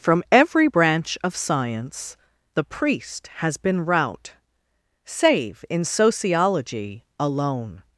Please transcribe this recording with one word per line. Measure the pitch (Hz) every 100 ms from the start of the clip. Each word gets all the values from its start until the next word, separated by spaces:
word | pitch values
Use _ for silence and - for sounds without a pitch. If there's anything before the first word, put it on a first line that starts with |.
From | - 165 -
every | 240 320 320
branch | 311 175 165 160 160 -
of | 185
Science | - - 147 120 113 131 - - - _ _ _
the | -
priest | 151 - 294 233 - - - -
has | 165 147
been | 190 185
rout, | 160 175 135 - - _ _ _ _ _ _ _
save | - - 330 233 110 - -
in | 170
Sociology | 170 - 220 - 196 170 190 185 120 113 104 101 _ -
alone. | 143 139 143 131 110 87 _